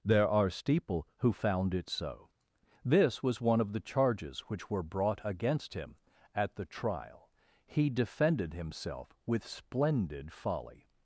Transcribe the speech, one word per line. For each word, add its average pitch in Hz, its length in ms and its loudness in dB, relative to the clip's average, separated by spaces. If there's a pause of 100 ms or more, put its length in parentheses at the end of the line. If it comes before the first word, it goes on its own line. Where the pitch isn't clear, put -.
There 104 240 6
are 104 220 4
steeple 101 580 -2 (100)
who 120 140 2
found 95 420 0
it 90 160 -4
so. - 400 -8 (540)
This 143 380 4
was 127 180 0
one 113 220 4
of 104 120 -2
the 110 60 -2
charges 110 640 0
which - 280 -8
were 95 140 -2
brought 98 400 0
against 110 520 -4
him 69 220 -8 (360)
at 101 220 -2
the 95 100 -6
trial. - 640 -6 (340)
He 147 240 2
defended 120 640 0
himself 78 600 -8 (120)
with 113 200 0
splendid 98 880 -2
folly. 65 560 -6 (180)